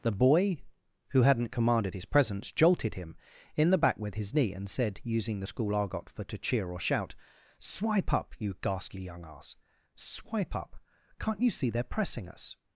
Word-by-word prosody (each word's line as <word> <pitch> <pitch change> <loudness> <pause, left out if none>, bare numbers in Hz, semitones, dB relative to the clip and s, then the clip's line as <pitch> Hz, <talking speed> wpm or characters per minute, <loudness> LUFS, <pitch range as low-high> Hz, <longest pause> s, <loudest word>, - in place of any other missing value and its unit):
The 115 - 0
boy 150 - +3 0.5
who 130 - +4
hadn't 120 -4 +4
commanded 115 -5 +1
his 95 0 -6
presence 115 -6 +2
jolted 160 -9 +3
him 85 -3 -10 0.4
in 155 +3 +4
the 190 - +6
back 165 - +3
with 105 -1 -7
his 105 -1 -2
knee 135 -10 +2
and 100 +1 -7
said, 105 -2 0
using 115 -3 -1
the 95 - -2
school 105 0 0
argot 105 -2 -3
for - - -9
to - - -7
cheer 105 -8 0
or 90 0 -7
shout, - - 0 0.4
"Swipe 215 -1 +1
up, - - -1
you 100 -3 -4
ghastly 95 0 -2
young 85 -2 -10
ass! 75 -3 -8 0.4
Swipe - - +1
up! - - -7 0.4
Can't 220 0 -3
you 250 - +5
see 130 - +1
they're 120 +1 -1
pressing 125 - -1
us?" - - -2
115 Hz, 190 wpm, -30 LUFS, 100-140 Hz, 0.5 s, the